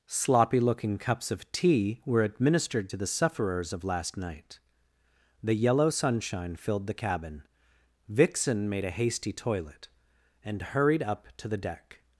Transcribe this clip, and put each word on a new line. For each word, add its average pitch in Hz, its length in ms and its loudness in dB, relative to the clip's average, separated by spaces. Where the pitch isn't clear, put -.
Sloppy 123 540 4
looking 117 380 0
cups - 340 -2
of 101 200 -6
tea 117 540 2
were 117 180 2
administered 123 680 0
to - 80 -8
the 98 100 -4
sufferers 92 680 -2
of 87 120 -8
last 87 320 -4
night. 85 420 -10
The 110 120 2
yellow 127 360 4
sunshine 104 680 -2
filled 101 300 -4
the 107 60 -6
cabin. 82 500 -4
Vixen 110 600 2
made 98 160 -2
a 92 80 -4
hasty 113 420 -2
toilet, 92 540 -4
and 104 180 -6
hurried 143 400 2
up 104 260 -4
to - 100 -12
the 107 100 -2
deck. 92 420 -10